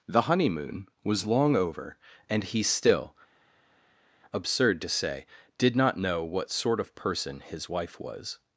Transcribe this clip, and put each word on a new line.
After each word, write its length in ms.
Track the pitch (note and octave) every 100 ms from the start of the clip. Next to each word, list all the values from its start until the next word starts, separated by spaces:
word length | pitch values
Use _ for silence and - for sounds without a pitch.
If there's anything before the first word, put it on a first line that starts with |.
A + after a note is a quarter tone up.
| -
The 140 | G2
honeymoon 640 | A#2+ F3+ C#3+ D#2+ C#2 - G2 _
was 240 | G#2 G#2+ G#2
long 280 | A#2+ D3
over, 420 | A#2+ F2+ D#2 C#2 - - - _
and 140 | G#2+
he 200 | G2+ A2
still, 520 | G#2 - A#2+ E2+ B1+ _ - _ _ _ _ _ _ _ _ _ -
absurd 480 | G#2 - - B2 E2
to 60 | F2
say, 360 | - E2+ C#2 - - _ -
did 180 | B2+
not 220 | A#2+ C3 -
know 260 | F#2+ E2+
what 280 | E2 F2+ -
sort 280 | - A#2+ A2+
of 160 | G2
person 460 | - G2+ F2+ - C2+
his 300 | - E2 -
wife 300 | E2+ D2 -
was. 380 | B1+ G1+ - - _